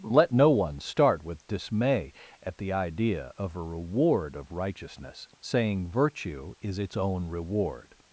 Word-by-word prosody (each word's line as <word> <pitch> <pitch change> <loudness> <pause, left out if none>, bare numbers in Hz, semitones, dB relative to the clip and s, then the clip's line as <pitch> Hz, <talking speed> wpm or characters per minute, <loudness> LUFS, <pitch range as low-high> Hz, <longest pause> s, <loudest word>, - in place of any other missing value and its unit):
Let 140 +8 +6
no 135 +5 +8
one 80 - +2
start - - +3
with 85 -1 -11
dismay 120 +2 0 0.3
at - - -9
the 95 -2 -4
idea 95 +2 -1
of 95 -4 -6
a 90 - -7
reward 85 - 0
of 70 -2 -12
righteousness, 95 +3 -8
saying 100 -7 0
virtue 130 - -1
is 100 -3 -6
its 100 -2 -5
own 95 -2 -1
reward. 85 +5 -4
95 Hz, 150 wpm, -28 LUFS, 85-115 Hz, 0.3 s, no